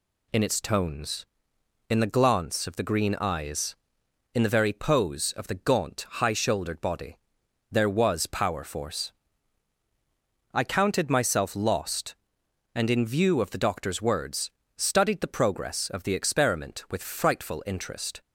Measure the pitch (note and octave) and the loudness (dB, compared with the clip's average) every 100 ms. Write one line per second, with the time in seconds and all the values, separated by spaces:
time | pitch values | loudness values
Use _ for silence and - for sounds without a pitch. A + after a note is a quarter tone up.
0 | _ _ _ A2+ G#2 - - G#2 F2 C#2+ | _ _ _ 0 2 -2 2 2 2 -4
1 | D2+ - - _ _ _ _ _ _ A2+ | -8 -10 -12 _ _ _ _ _ _ 2
2 | A2 B2+ B2+ G#2 D#2 - - - G2+ G#2+ | 4 4 4 4 -2 -6 -6 -6 0 2
3 | G#2 G2+ G2+ E2+ D2 D2+ - - _ _ | 2 0 -2 -2 -4 -6 -6 -8 _ _
4 | _ _ _ B2 A2+ A2+ A2 - - D3 | _ _ _ 0 2 4 2 0 2 2
5 | F2+ C#2+ - - - F#2+ - B2 D2+ - | 2 -2 -6 -6 -8 -4 2 2 0 -10
6 | - - A#2 A2 - G#2 E2+ E2 F#2 E2+ | -12 -2 0 2 0 0 -2 -4 -4 -4
7 | C2+ - _ _ _ _ _ A2 G#2 G2 | -8 -16 _ _ _ _ _ 2 4 4
8 | A#2 E2 - - G2 D2+ C#2+ D#2 D2 - | 2 2 -4 -2 -2 -2 -8 -8 -8 -8
9 | - _ _ _ _ _ _ _ _ _ | -8 _ _ _ _ _ _ _ _ _
10 | _ _ _ _ _ A#2+ C3 - G3+ G3+ | _ _ _ _ _ -4 0 2 2 2
11 | C#3+ C3 A#2+ G#2 G2 G2+ A2 F2 - - | 2 2 4 2 0 0 2 2 0 -6
12 | - - _ _ _ _ _ - A2+ A#2+ | -8 -16 _ _ _ _ _ -2 2 2
13 | A2+ C#3 F#3+ D3+ G2 G2 A2+ F#2+ G2 E2+ | 2 2 4 2 0 0 0 0 -6 -2
14 | A2 F#2+ C#2 - - _ _ - - G3 | 0 0 -2 -8 -8 _ _ -6 0 2
15 | G3+ G3 - - A#2 E2 C2 - - F#2 | 2 0 -4 2 0 2 -6 -6 -4 -4
16 | G2+ F2+ - - C#3 E2+ C#2+ - - F#2+ | -2 0 0 2 2 0 -6 -12 -8 -8
17 | - - E3 C3+ - D#2+ - F#2 - - | -8 0 0 0 -6 -8 -6 -6 -8 -10
18 | - - _ | -10 -12 _